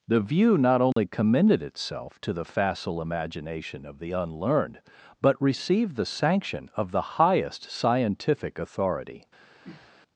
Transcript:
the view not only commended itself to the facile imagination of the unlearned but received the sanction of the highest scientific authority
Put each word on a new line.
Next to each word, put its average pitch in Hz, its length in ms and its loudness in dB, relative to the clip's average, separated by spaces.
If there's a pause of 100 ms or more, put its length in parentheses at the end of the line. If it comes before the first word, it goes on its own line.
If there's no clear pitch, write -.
the 113 120 4
view 175 380 4
not 127 240 4
only 127 240 4
commended 123 560 4
itself - 600 -10
to 107 120 -4
the 85 120 -4
facile 92 560 -2
imagination 80 840 -8
of 71 140 -16
the 85 140 -8
unlearned 90 680 -2 (400)
but 135 200 4
received 175 540 0
the 104 120 -2
sanction 151 680 -2
of 95 160 -4
the 92 280 -4
highest 160 500 0
scientific 120 880 -2
authority 82 680 -6 (920)